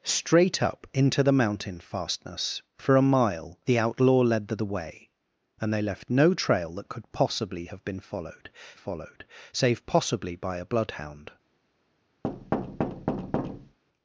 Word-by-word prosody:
Straight 175 Hz, +3 st, +4 dB
up -, -, -2 dB
into 135 Hz, 0 st, +4 dB
the 140 Hz, 0 st, +5 dB
mountain 105 Hz, -8 st, +1 dB
fastness, -, -, -4 dB
for 135 Hz, -, +3 dB
a 135 Hz, -, +7 dB
mile, 100 Hz, -11 st, +2 dB
the 125 Hz, -, +4 dB
outlaw 130 Hz, +3 st, +4 dB
led 115 Hz, -4 st, +2 dB
the 110 Hz, 0 st, -3 dB
way, 95 Hz, -6 st, -8 dB, 0.5 s
and 110 Hz, -1 st, -2 dB
they 105 Hz, -1 st, 0 dB
left 100 Hz, -3 st, -6 dB
no 145 Hz, +8 st, +6 dB
trail 85 Hz, -, 0 dB
that -, -, -11 dB
could -, -, -11 dB
possibly 85 Hz, -1 st, -1 dB
have 95 Hz, +1 st, -15 dB
been 100 Hz, -2 st, -6 dB
followed -, -, -11 dB, 0.2 s
followed -, -, -11 dB, 0.3 s
save 120 Hz, -3 st, +2 dB
possibly 115 Hz, -, 0 dB
by 95 Hz, 0 st, -6 dB
a 90 Hz, -, -9 dB
bloodhound. 75 Hz, -11 st, -5 dB
110 Hz, 130 wpm, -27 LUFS, 90-130 Hz, 0.5 s, a